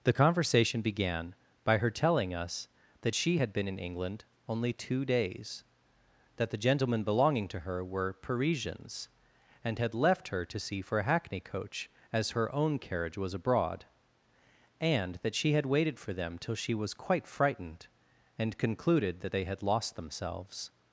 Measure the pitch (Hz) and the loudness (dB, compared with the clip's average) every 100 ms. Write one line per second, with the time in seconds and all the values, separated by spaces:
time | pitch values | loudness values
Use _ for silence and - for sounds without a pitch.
0 | - 117 147 175 156 123 117 117 107 101 | 2 6 6 6 4 4 4 0 -2 0
1 | 92 85 85 - _ _ - 110 117 - | 0 0 -6 -12 _ _ 2 4 4 2
2 | 160 160 92 87 87 - - _ _ _ | 2 2 0 -4 -6 -8 -12 _ _ _
3 | 117 - 170 175 120 104 98 95 90 87 | -2 0 0 2 0 0 -2 -4 -6 -2
4 | 92 107 - _ - 113 120 120 - 131 | -4 -4 -12 _ -6 -2 -2 -4 -4 -2
5 | 135 123 101 - 107 - _ _ _ _ | 2 0 0 -4 -12 -14 _ _ _ _
6 | _ _ _ - 117 110 120 139 131 113 | _ _ _ -4 -2 2 2 4 2 2
7 | 104 107 147 131 95 95 85 90 92 95 | 2 4 4 2 -2 -6 -4 -4 -2 -2
8 | 95 - - 120 147 151 98 - - - | -2 -4 -4 0 0 0 -4 -8 -12 -14
9 | - _ _ _ _ - 117 107 117 113 | -14 _ _ _ _ -8 -6 -2 -2 2
10 | 156 185 - 95 87 101 - 98 92 107 | 2 2 0 -4 -4 -6 -6 -6 0 0
11 | 101 165 - 95 - 98 98 - - _ | 2 0 0 -10 -6 -8 -6 -10 -12 _
12 | _ 113 104 117 110 143 156 143 - 87 | _ -2 0 -2 -2 0 0 -2 -4 -4
13 | 82 87 95 92 123 120 85 90 - _ | -2 -4 -4 -2 2 2 2 -4 -12 _
14 | _ _ _ _ _ _ _ _ 160 135 | _ _ _ _ _ _ _ _ 0 2
15 | 92 87 113 - 151 151 139 139 160 120 | 0 -2 -4 0 2 2 2 2 2 -2
16 | - 92 85 85 - 113 - 110 104 - | -6 -4 -4 -6 -6 -4 -2 -2 -2 -6
17 | - 180 - - 143 - 85 82 - _ | -2 -2 -2 2 2 2 -10 -12 -20 _
18 | _ _ _ - 113 101 117 107 - 165 | _ _ _ -2 -2 0 0 2 2 4
19 | 98 87 95 98 90 98 98 110 - - | 2 -2 -2 -2 -2 -2 2 2 0 -8
20 | 82 - 90 87 95 - - _ _ | -10 -6 -6 -6 -10 -14 -14 _ _